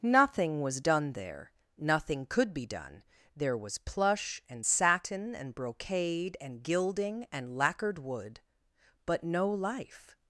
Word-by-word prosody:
Nothing 235 - +6
was 135 -1 -2
done 150 -2 +3
there, 90 - -11 0.2
nothing 155 -2 +1
could 230 - +2
be 140 -6 -5
done; - - -11 0.3
there 140 -5 0
was 105 -2 -6
plush 200 +1 +1
and 120 -3 -10
satin 190 - +4
and 130 -2 -10
brocade 170 - -3
and 125 -3 -12
gilding 200 - -1
and 125 -3 -7
lacquered 170 +8 +2
wood; 120 -6 -8 0.7
but 170 -1 0
no 175 +4 +1
life. 205 +4 -5
160 Hz, 135 wpm, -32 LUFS, 130-195 Hz, 0.7 s, Nothing